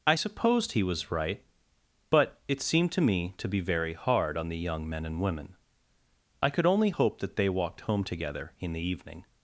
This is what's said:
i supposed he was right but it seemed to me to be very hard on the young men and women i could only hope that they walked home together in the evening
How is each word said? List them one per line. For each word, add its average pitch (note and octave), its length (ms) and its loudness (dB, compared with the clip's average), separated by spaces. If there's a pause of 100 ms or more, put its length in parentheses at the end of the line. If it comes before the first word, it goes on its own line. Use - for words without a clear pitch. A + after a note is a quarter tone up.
i D#3 80 4
supposed A3+ 600 0
he G#2+ 100 2
was F2+ 280 -2
right E2 320 -2 (680)
but - 360 4
it C#3 140 -2
seemed E3+ 320 2
to F#3 80 0
me F#2+ 360 2
to - 120 -6
be G2 120 0
very E2 320 -2
hard E2 440 0
on E2 120 -4
the E2 80 -4
young D#2+ 320 -4
men D#2+ 160 -4
and D#2+ 160 -4
women E2 360 -4 (840)
i C#3+ 80 2
could D#3 160 0
only G3+ 260 4
hope C3+ 320 2
that - 160 -4
they G2 120 2
walked F2+ 340 -2
home G2+ 220 0
together D2+ 540 -6
in F2 140 -4
the E2 80 -4
evening E2+ 440 -6 (180)